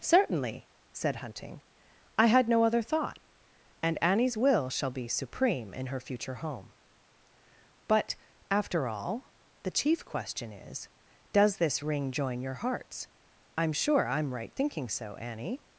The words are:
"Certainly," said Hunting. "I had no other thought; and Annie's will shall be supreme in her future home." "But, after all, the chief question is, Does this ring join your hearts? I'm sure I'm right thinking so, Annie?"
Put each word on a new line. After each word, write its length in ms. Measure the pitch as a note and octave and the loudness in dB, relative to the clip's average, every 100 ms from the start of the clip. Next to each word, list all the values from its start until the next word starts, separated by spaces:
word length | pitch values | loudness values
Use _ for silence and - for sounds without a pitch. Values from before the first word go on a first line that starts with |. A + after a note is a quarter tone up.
"Certainly," 640 | - F4 G4+ D#3+ B2 - - _ _ | 8 6 6 0 0 -6 -16 _ _
said 260 | - D3+ A#2+ | -4 -2 -2
Hunting. 440 | A#2+ - - C#3 _ _ _ _ _ - | -8 -10 -12 -14 _ _ _ _ _ 2
"I 80 | |
had 240 | A3+ B3 A3+ | 6 6 4
no 140 | A#3 | 4
other 180 | A3+ A#3 | 4 2
thought; 380 | G#3+ D#4 - - _ _ _ _ _ _ | 0 -2 -2 -8 _ _ _ _ _ _
and 160 | E3 D#3+ | -2 0
Annie's 340 | E3+ G3+ B3+ | 2 4 2
will 340 | A3 C4+ G3+ B2+ | 2 4 4 0
shall 200 | - C3+ | -2 -4
be 180 | C3 A#2 | -4 -6
supreme 680 | - B2+ - B3+ C#3+ G#2 | -6 -6 0 0 0 -4
in 120 | - C3 | -6 -6
her 120 | C3 | -6
future 360 | - B2+ - | -6 -8 -6
home." 380 | A#2+ D#3+ A#2+ F#2+ _ _ _ _ _ _ _ _ _ _ _ - | -6 -6 -6 -12 _ _ _ _ _ _ _ _ _ _ _ 2
"But, 300 | A3 - - - _ _ | 2 2 -10 -14 _ _
after 380 | G3+ - E3 B2+ | -2 0 0 0
all, 420 | G#2+ A2+ A#3 - _ _ _ | -2 -4 -6 -8 _ _ _
the 80 | F#3+ | -4
chief 340 | - D4 E4+ | -2 0 0
question 480 | - C3 G#2 - A2+ | -2 -6 -6 -8 -10
is, 360 | G2+ - - - _ _ _ _ | -12 -12 -12 -14 _ _ _ _
Does 260 | G3+ G#3 G3 | 4 4 4
this 240 | D#3+ - | 0 0
ring 300 | D3 D3 C3+ | -2 -2 -2
join 280 | C3 C3+ B2 | -2 -2 -2
your 140 | C3+ | -4
hearts? 540 | C3 B3 A#3 - - - _ _ _ _ - | -4 -2 -4 -8 -14 -14 _ _ _ _ -2
I'm 160 | E3 | 0
sure 340 | D3+ - D4 A#2+ | 0 2 4 4
I'm 260 | C#3 D3 | 0 0
right 180 | B2 A#2 - | -4 -6 -2
thinking 320 | C#4+ - B2 | -2 -2 -6
so, 280 | - G#2+ - | -6 -8 -8
Annie?" 460 | A#2+ A2 C3+ C4 _ | -8 -6 -6 -8 _